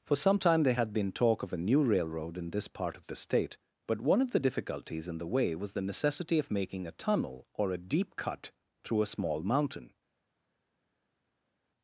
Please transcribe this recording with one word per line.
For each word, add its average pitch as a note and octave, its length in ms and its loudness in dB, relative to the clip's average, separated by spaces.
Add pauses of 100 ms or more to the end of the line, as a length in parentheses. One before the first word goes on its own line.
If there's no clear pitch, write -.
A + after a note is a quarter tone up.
For - 120 2
some F#3+ 240 4
time E3 240 4
there B2 160 4
had A2+ 160 -2
been G2+ 180 2
talk A2+ 320 2
of F2+ 100 -4
a E2+ 100 -2
new C3 200 4
railroad E2 540 0
in F2 140 -6
this G#2 160 -2
part - 300 -6
of - 100 -20
the - 80 -8
State, - 420 -2 (280)
but A2 160 -2
one E3 200 2
of B3+ 100 0
the - 80 2
difficulties E2 720 -2
in E2+ 100 -4
the E2 100 -4
way G2+ 280 2
was G2 180 -6
the G2+ 100 -2
necessity D3 560 -2
of D3 140 -2
making F#2+ 340 -2
a E2 60 -6
tunnel E2 640 -4
or G2 180 0
a F2+ 60 0
deep G#2+ 400 -2
cut - 340 -6 (320)
through G#2+ 180 0
a G#2 60 2
small D#2+ 360 -2
mountain. A#2+ 520 -2 (1900)